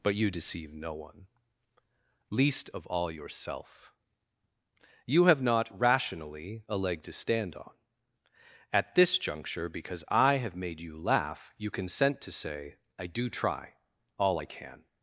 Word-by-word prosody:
But 105 -1 +2
you 105 -1 +1
deceive 80 -3 +1
no 80 +1 -8
one, 75 +5 -15 1.0
least 135 +6 +2
of - - -10
all 85 -1 -2
yourself. 80 -2 -7 1.1
You 165 +8 +5
have 165 -6 +7
not, 115 -2 +2
rationally, 105 -6 0
a 105 - -3
leg 90 -4 -2
to - - -10
stand 110 -8 -1
on. - - -16 1.0
At - - +1
this 180 0 +7
juncture, 80 - -5
because 85 0 -8
I 140 +1 +5
have 115 -9 -5
made 90 -3 -7
you 80 -2 -12
laugh, 80 - -1
you 105 0 -5
consent 130 +10 +2
to - - -2
say: 75 -1 0 0.2
'I 90 - -7
do 120 +8 -3
try, - - -3 0.4
all - - +2
I - - -5
can. - - -15
95 Hz, 150 wpm, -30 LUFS, 80-120 Hz, 1.1 s, have